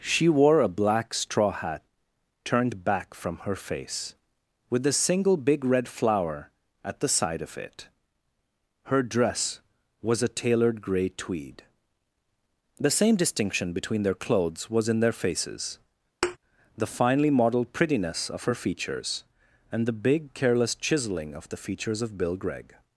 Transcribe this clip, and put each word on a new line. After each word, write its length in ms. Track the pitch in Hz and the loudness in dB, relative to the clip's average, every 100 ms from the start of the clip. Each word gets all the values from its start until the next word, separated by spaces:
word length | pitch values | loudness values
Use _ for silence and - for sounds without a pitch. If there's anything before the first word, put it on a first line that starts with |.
She 240 | - - 165 | -2 2 4
wore 340 | 143 147 160 | 6 8 6
a 60 | 110 | 4
black 460 | 87 104 110 113 | 2 2 2 0
straw 380 | - - - 104 | -6 -2 2 2
hat, 320 | - 85 76 _ _ _ _ _ _ | 0 -6 -8 _ _ _ _ _ _
turned 400 | - 123 123 98 | -2 0 0 -2
back 300 | 90 95 - | 0 0 -4
from 240 | - 92 85 | -8 -8 -6
her 160 | - | -6
face, 600 | 95 - 73 64 - - _ _ _ _ _ _ | -6 -6 -8 -6 -10 -10 _ _ _ _ _ _
with 180 | 123 139 | 0 0
a 60 | |
single 440 | - - 180 196 185 | 0 2 2 2 2
big 260 | 131 147 | 2 2
red 240 | 127 127 120 | 2 0 0
flower 640 | - 117 104 85 73 73 _ _ _ | -2 2 2 0 -4 -12 _ _ _
at 180 | 98 - | -12 -6
the 60 | 143 | -2
side 360 | - 85 82 | 0 0 -4
of 120 | 76 | -8
it; 320 | - - - - _ _ _ _ _ _ _ _ _ | -10 -14 -14 -20 _ _ _ _ _ _ _ _ _
her 180 | - 135 | 0 0
dress 580 | 120 113 117 - - - _ _ _ _ | 2 2 0 0 -6 -6 _ _ _ _
was 220 | 107 117 | -2 0
a 40 | 120 | 0
tailored 540 | - 120 117 117 113 | -2 0 4 2 0
gray 280 | 98 92 92 | -2 0 0
tweed. 560 | - - 87 69 64 _ _ _ _ _ _ _ _ _ _ _ _ | -4 -6 -6 -8 -18 _ _ _ _ _ _ _ _ _ _ _ _
The 120 | 139 | 0
same 260 | - 214 | 4 4
distinction 580 | 214 165 - 101 - 90 | 4 2 0 -2 -2 -2
between 280 | 87 - 110 | -4 -2 0
their 160 | 98 92 | 0 -2
clothes 540 | - 110 85 82 - | 2 2 2 -4 -2
was 180 | 113 110 | 0 2
in 120 | 113 | 2
their 100 | 113 | 2
faces, 680 | 113 95 80 - - - - _ _ _ _ 359 - _ _ _ | 0 -2 -2 -6 -8 -10 -12 _ _ _ _ -4 -4 _ _ _
the 120 | - 110 | -6 -6
finely 420 | - 123 135 151 | 2 2 4 4
modeled 420 | 135 117 123 120 | 4 4 2 -2
prettiness 600 | - 165 127 85 - - | -2 0 0 -2 -4 -8
of 140 | 87 | -4
her 100 | - | -4
features 720 | 120 98 87 - 65 - - _ _ _ _ _ | -2 -4 -4 -6 -6 -6 -8 _ _ _ _ _
and 160 | 110 117 | -2 -2
the 140 | 110 | 0
big, 320 | 117 156 147 | 0 0 -2
careless 400 | - 131 120 117 | -2 2 2 0
chiseling 600 | - - 156 113 87 76 | -2 -2 -2 -2 -6 -6
of 120 | 76 - | -12 -12
the 80 | 87 | -12
features 440 | - 95 - 107 | -8 -6 -4 -4
of 160 | 117 98 | -6 -4
Bill 200 | 85 95 | -4 -2
Gregg. 360 | 98 64 - - _ | -6 -8 -14 -20 _